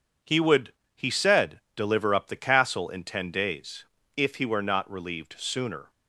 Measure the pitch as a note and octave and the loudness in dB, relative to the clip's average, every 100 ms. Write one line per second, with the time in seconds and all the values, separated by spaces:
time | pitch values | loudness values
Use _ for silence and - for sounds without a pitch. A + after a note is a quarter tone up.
0 | _ _ _ D#3 D#3+ C#3 A2+ _ _ _ | _ _ _ 2 6 4 4 _ _ _
1 | C3 - F#3+ G3 E2 - _ - G#2 G#2+ | -4 0 4 4 2 -6 _ -8 0 2
2 | G#2 G2 - G#2+ - C3 B2+ G#2 F2 F#2 | 4 2 0 -8 2 4 4 -2 -6 -8
3 | F2 G2+ F2+ F#2+ G2+ D2 - - - _ | -8 -8 -6 -4 -4 -6 -12 -18 -20 _
4 | _ - C#3 - B2+ G#2+ G2+ G2 - F#2+ | _ -4 -4 -2 -4 -2 0 -2 -2 -10
5 | F2 E2 D#2 - - C3 B2 D#2 - _ | -8 -10 -12 -12 -8 -6 -6 -8 -14 _